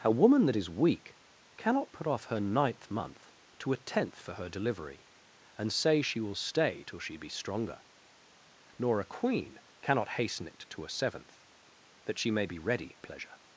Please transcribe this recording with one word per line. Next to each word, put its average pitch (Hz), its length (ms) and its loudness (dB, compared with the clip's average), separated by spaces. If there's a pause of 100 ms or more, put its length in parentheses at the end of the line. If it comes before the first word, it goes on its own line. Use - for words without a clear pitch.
A 113 60 6
woman 202 380 8
that 117 80 2
is 90 140 0
weak 113 460 2 (420)
cannot 262 340 0
put - 160 -6
off 131 180 0
her 113 140 -2
ninth 110 500 0
month 87 420 -8 (280)
to 135 120 -2
a 131 60 0
tenth - 380 -2
for - 180 -12
her 90 160 -8
delivery, 90 560 -6 (520)
and 107 140 -2
say 156 300 4
she - 180 -2
will 104 140 -2
stay 135 540 0
till 87 100 -12
she 82 200 -8
be 76 120 -12
stronger; 98 520 -6 (960)
nor 120 200 2
a 95 60 -4
queen 220 540 -2 (220)
cannot 127 280 2
hasten 98 380 -2
it - 220 -16
to 80 160 -10
a 76 40 -14
seventh, - 540 -6 (640)
that 107 120 -4
she 117 140 0
may 107 160 2
be 87 100 -8
ready 90 400 -2
pleasure. - 400 -14 (180)